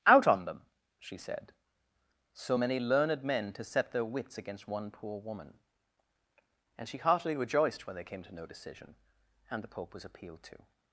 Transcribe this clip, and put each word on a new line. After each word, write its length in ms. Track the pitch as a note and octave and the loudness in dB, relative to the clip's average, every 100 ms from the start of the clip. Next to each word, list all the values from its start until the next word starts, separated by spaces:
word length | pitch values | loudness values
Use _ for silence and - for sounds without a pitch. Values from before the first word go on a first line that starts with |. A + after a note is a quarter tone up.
| - | 10
"Out 200 | C4 F#3 | 10 10
on 180 | F#2+ | 4
them!" 200 | F2 D2+ - _ _ _ | 2 -8 -14 _ _ _
she 180 | - G2 | -14 -10
said. 360 | - - G#2 _ _ _ _ _ _ _ _ | -8 -8 -10 _ _ _ _ _ _ _ _
"So 240 | - - | -14 -2
many 240 | B2 B2 C3 | 0 2 0
learned 440 | A#2+ C3+ D#3 D3 | 2 2 2 0
men 300 | C3+ B2+ G#2 | 0 -2 -2
to 100 | G2+ | -8
set 260 | A2 C#3 - | -2 -2 0
their 120 | B2 | -2
wits 340 | A2+ C3 - - | -2 -4 -8 -12
against 300 | G2+ G2+ - | -10 -12 -8
one 220 | G#2 G#2 | -6 -8
poor 300 | - G#2+ G#2 | -10 -10 -10
woman!" 380 | A2 G#2 D2 - _ _ _ _ _ _ _ _ _ _ _ - | -10 -12 -14 -20 _ _ _ _ _ _ _ _ _ _ _ -14
And 120 | A2+ | -12
she 100 | C3+ | -2
heartily 380 | E3 F3 E3 C#3+ | 2 2 2 -2
rejoiced 500 | B2 D3 D3+ - - | 2 4 2 0 -10
when 100 | F#2 | -10
they 80 | |
came 180 | E2+ F#2+ | -8 -10
to 120 | F2 | -10
no 120 | F2 E2 | -12 -12
decision, 480 | - - C2+ D2+ - _ _ _ _ _ | -12 -14 -14 -20 -20 _ _ _ _ _
and 120 | A#2 | -8
the 60 | G2+ | -6
Pope 240 | - E2+ | -10 -10
was 100 | F#2 | -12
appealed 380 | F#2 - F2+ D#2+ | -16 -14 -16 -16
to. 120 | - - _ _ _ | -18 -20 _ _ _